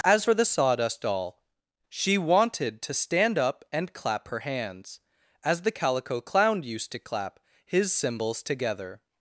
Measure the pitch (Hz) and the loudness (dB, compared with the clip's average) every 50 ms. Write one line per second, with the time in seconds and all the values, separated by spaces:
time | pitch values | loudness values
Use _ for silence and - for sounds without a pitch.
0 | - 180 208 214 - 233 226 202 233 - - - 139 131 123 117 117 113 - - | 6 6 4 4 4 2 2 4 2 2 2 2 4 4 4 2 0 -2 -2 -2
1 | - 113 98 95 92 90 - _ _ _ _ _ _ _ _ _ _ _ - - | -2 -2 -2 -2 -4 -6 -10 _ _ _ _ _ _ _ _ _ _ _ -8 -4
2 | - 190 196 202 170 156 175 196 226 240 - - 147 113 110 110 - - 139 - | 0 0 0 0 4 4 4 4 4 2 0 -4 -4 -4 -4 -8 -10 -8 -6 -6
3 | - - 170 175 208 233 220 160 127 127 - _ - _ - 156 180 175 _ - | -4 -2 2 2 2 2 2 2 0 0 0 _ -12 _ -4 -4 -4 -6 _ -6
4 | - 120 107 104 _ - 123 113 - 143 135 127 113 101 92 92 98 - - - | -4 -4 -4 -4 _ -8 -8 -8 -6 -6 -6 -4 -6 -6 -10 -12 -16 -18 -20 -20
5 | _ _ _ _ _ _ _ _ - 147 170 170 175 170 - - 170 135 131 131 | _ _ _ _ _ _ _ _ -2 -2 -2 0 0 -4 -2 0 0 0 0 0
6 | - - 131 120 - - - 190 208 220 220 190 143 120 113 110 - - - 120 | -2 -4 -6 -6 -6 0 2 4 4 4 2 0 -4 -6 -6 -8 -8 -8 -10 -12
7 | _ - 120 104 98 92 _ _ _ _ _ _ _ _ - 180 208 185 - - | _ -6 -6 -6 -6 -6 _ _ _ _ _ _ _ _ 0 0 0 0 -2 -2
8 | - 127 117 113 113 113 113 - - - 147 127 127 113 104 95 95 92 98 - | -2 -2 -2 -2 -2 -2 -4 -4 -6 -6 -4 -2 -2 -4 -2 -4 -8 -12 -12 -16
9 | _ _ _ _ | _ _ _ _